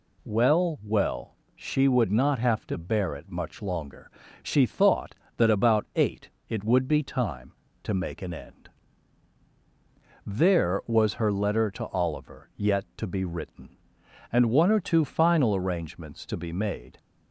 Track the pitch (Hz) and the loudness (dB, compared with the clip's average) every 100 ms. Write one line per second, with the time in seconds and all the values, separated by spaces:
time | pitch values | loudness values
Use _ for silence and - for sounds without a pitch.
0 | _ _ 120 107 127 165 180 143 101 104 | _ _ -4 0 2 2 0 -4 0 0
1 | 82 62 - _ _ _ - 135 135 123 | 2 -2 -10 _ _ _ -6 0 4 4
2 | 104 107 143 131 120 110 - 87 90 107 | 2 2 2 2 0 0 -4 -8 -2 0
3 | 92 71 92 95 82 - 98 87 71 - | 0 -4 -6 -6 -6 -6 -4 -4 -6 -14
4 | - - - - - 147 127 - 196 65 | -20 -20 -20 -16 -2 0 0 2 2 2
5 | 67 - _ - 113 104 117 107 - 170 | -6 -18 _ 0 2 4 4 2 0 0
6 | 120 - - _ _ 110 104 127 131 151 | 0 -2 -20 _ _ -4 2 2 4 -2
7 | - - 104 - - _ _ _ - 95 | 0 -2 -2 -4 -14 _ _ _ -2 -2
8 | 82 - 92 78 62 - - _ _ _ | -2 -6 -6 -8 -10 -20 -20 _ _ _
9 | _ _ _ _ _ _ _ _ _ _ | _ _ _ _ _ _ _ _ _ _
10 | _ - - 101 175 185 90 95 - 113 | _ -14 -8 0 2 4 2 -2 2 2
11 | 107 - 107 101 101 107 110 - 113 92 | 2 0 0 0 0 0 -2 -4 -6 -2
12 | 87 73 - 65 - - 104 98 - - | -2 -4 -10 -20 -20 -2 0 0 -2 -8
13 | 101 95 92 85 76 - 98 _ _ _ | -4 -2 -2 -4 -8 -12 -20 _ _ _
14 | _ - - 123 117 127 180 214 - 165 | _ -20 -4 0 2 2 2 0 2 0
15 | 151 - 165 170 120 98 92 87 82 - | 0 0 2 2 2 0 -2 -2 -6 -10
16 | 80 78 - 87 85 87 107 78 62 - | -12 -14 -8 -6 -4 -2 -4 -4 -10 -20
17 | _ _ _ | _ _ _